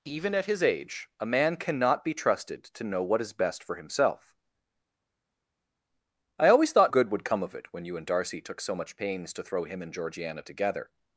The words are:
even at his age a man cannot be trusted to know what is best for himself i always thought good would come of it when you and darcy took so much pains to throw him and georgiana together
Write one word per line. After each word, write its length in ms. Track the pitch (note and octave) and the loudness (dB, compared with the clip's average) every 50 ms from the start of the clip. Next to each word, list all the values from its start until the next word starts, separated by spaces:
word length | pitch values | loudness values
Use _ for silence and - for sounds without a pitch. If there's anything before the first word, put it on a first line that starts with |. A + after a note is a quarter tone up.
| _ | _
even 280 | C#3 D3 D#3 E3+ G3+ G3 | -8 -8 -4 -2 0 0
at 120 | G3 F#3 | 0 0
his 180 | G#3+ G#3 F3+ F3 | 0 0 4 4
age 460 | B2+ F2+ D2 - - - - - _ _ _ | 2 2 2 -4 -10 -12 -14 -14 _ _ _
a 80 | A2 | -2
man 280 | A2+ B2 C3 D3 D#3+ E3+ | 0 2 4 4 2 0
cannot 480 | - - - D#3 C3 B2 B2 C#3 - - | -2 -4 -4 0 2 4 2 2 2 0
be 120 | D#3+ D3+ | -6 -6
trusted 480 | - - B2 G2+ - - - D#2 - - | 0 2 2 2 2 -2 -10 -10 -12 -12
to 200 | - _ - A2+ | -20 _ -8 -6
know 200 | G#2+ G2 F#2 F#2 | -2 -2 -2 2
what 180 | F2+ G#2+ A2+ | 2 2 0
is 120 | A#2 G#2 - | 0 -4 -2
best 300 | - F#2 F2 - - - | 0 0 0 0 -6 -8
for 120 | - E2+ | -8 -8
himself 600 | E2 D#2 D2+ - - C#3 G#2+ C2+ - _ _ _ _ _ _ _ _ _ _ _ _ _ _ _ _ _ _ _ _ _ _ _ _ _ _ _ _ _ _ _ _ _ _ _ _ _ _ _ _ _ _ _ - | -8 -8 -6 2 2 2 2 2 -2 _ _ _ _ _ _ _ _ _ _ _ _ _ _ _ _ _ _ _ _ _ _ _ _ _ _ _ _ _ _ _ _ _ _ _ _ _ _ _ _ _ _ _ 4
i 100 | D3+ F3 | 6 8
always 220 | A3+ C#4+ D#4+ D4+ | 8 8 6 6
thought 220 | - G#3+ - | 6 6 6
good 240 | - - B2+ B2 G2+ | 6 6 4 4 4
would 140 | G#2 G2 - | 0 -6 -2
come 180 | - A2+ G2+ | -2 -2 -2
of 120 | F#2 - - | -2 -6 -8
it 180 | C2 - - | -14 -14 -12
when 140 | - F2 F2 | -12 -10 -10
you 100 | F2 F2 | -8 -8
and 80 | E2 D#2+ | -8 -4
darcy 380 | - F2+ F2+ F2+ - - D#2+ | -2 -2 -2 0 -4 -8 -10
took 180 | _ - E2 - | _ -12 -12 -10
so 140 | - - F#2+ | -6 -6 -6
much 220 | F2 E2 - - | -6 -6 -8 -8
pains 360 | _ G#2 G2 F#2+ F#2 F2 D#2+ | _ -6 -6 -6 -6 -8 -10
to 100 | - - | -10 -12
throw 220 | F2 - G2 F2+ E2 | -10 -4 -4 -4 -4
him 160 | D2 F#2+ F#2 | -4 -8 -10
and 120 | F2 E2+ | -10 -10
georgiana 500 | E2 F2 E2 E2 D#2 F2 E2 D#2+ D#2 D#2 | -8 -6 -8 -6 -6 -8 -8 -8 -8 -10
together 480 | - - D2+ - G2+ G2+ F#2 D#2+ - _ _ _ _ _ _ | -14 -14 -6 -2 -2 -2 -2 -4 -10 _ _ _ _ _ _